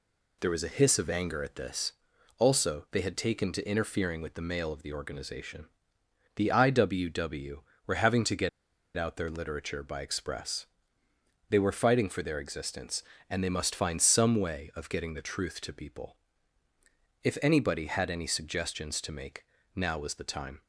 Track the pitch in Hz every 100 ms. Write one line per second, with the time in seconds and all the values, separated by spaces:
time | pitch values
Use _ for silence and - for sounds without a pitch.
0 | _ _ _ _ 92 85 80 - 139 -
1 | 82 87 87 78 71 - 64 - - _
2 | _ _ _ _ 127 135 - 73 - 98
3 | 95 87 113 110 92 85 101 104 107 -
4 | 92 80 78 - 85 87 80 76 73 73
5 | 73 71 67 62 - - - _ _ _
6 | _ _ _ - 104 110 131 123 98 95
7 | 90 82 82 73 69 71 _ _ - 92
8 | 113 120 107 98 92 _ _ _ _ 87
9 | 82 - 82 82 78 73 - 71 73 71
10 | 73 - - 58 - - - _ _ _
11 | _ _ _ _ _ 104 98 - 120 123
12 | 98 - 82 76 71 78 - - 64 -
13 | - - _ 95 92 90 - - 90 82
14 | - - 113 113 90 73 76 - - 90
15 | 82 80 - - 87 - - - 76 -
16 | - _ _ _ _ _ _ _ _ _
17 | _ _ 127 - 147 160 104 82 78 -
18 | 90 85 80 - 78 90 82 - 76 -
19 | - 71 67 - _ _ _ - 87 80
20 | 73 - 82 80 67 69